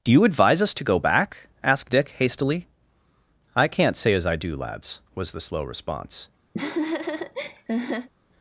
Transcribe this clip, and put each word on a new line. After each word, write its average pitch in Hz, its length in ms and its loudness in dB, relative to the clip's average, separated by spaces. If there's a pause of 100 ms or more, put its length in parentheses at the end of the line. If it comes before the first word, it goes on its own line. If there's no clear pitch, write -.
"Do - 80 4
you 147 120 8
advise 156 400 4
us 208 100 0
to - 100 -6
go 107 140 2
back?" 95 500 0 (160)
asked 135 280 0
Dick 135 300 0
hastily. 139 500 -2 (880)
"I 131 100 4
can't 151 300 2
say 110 160 2
as 90 120 2
I 85 120 0
do, 80 180 -4
lads," 58 460 -10 (120)
was 92 200 -8
the 82 80 -8
slow 78 240 -4
response. 62 640 -10 (2000)